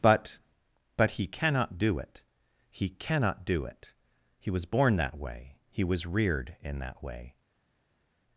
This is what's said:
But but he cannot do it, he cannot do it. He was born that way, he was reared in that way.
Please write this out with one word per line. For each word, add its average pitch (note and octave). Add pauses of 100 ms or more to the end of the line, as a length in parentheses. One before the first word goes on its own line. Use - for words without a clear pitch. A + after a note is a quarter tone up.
But - (580)
but A2
he G2
cannot C3+
do F#2+
it, - (480)
he F#2+
cannot A2+
do E2
it. - (460)
He -
was F2+
born B2
that C#2
way, B1+ (120)
he -
was F2+
reared E2+
in C#2+
that B1+
way. B1 (1000)